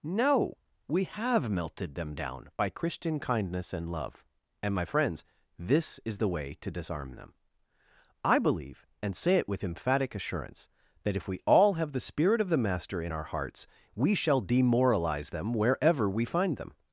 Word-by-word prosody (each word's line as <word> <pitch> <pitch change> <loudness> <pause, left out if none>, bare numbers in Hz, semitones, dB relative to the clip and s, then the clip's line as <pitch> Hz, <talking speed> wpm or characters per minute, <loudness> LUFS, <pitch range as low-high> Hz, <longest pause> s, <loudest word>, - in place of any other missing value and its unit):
No! 240 - +2 0.3
We 180 +6 +2
have 215 - 0
melted 85 -3 -4
them 75 -3 -6
down 65 -1 -7
by - - +1
christian 165 -2 -3
kindness 95 -9 -2
and 85 -2 -5
love. 85 -2 -7 0.4
And, 105 -1 -1
my 90 -2 0
friends, - - 0 0.3
this 145 - +1
is 110 -2 -3
the 110 - +1
way 75 -6 -4
to - - -5
disarm 70 -4 -7
them. - - -18 0.9
I - - +6
believe, 65 -1 -2 0.2
and 100 -3 -3
say 180 - +5
it - - 0
with 100 0 -4
emphatic 130 +8 0
assurance, 100 - -5 0.3
that 105 -1 -1
if 100 - -4
we 95 -1 -4
all 200 +1 +8
have 165 -3 -2
the 130 - -2
spirit 195 - +3
of 205 - -2
the 165 - +4
Master 90 -6 -1
in 85 0 -5
our 80 -1 -5
hearts - - -5 0.3
we 145 - +2
shall 145 -7 +3
demoralize 120 - +3
them 100 +8 -3
wherever 125 +2 +3
we 110 +4 0
find 170 +6 +1
them! - - -11
110 Hz, 175 wpm, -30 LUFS, -, 0.9 s, all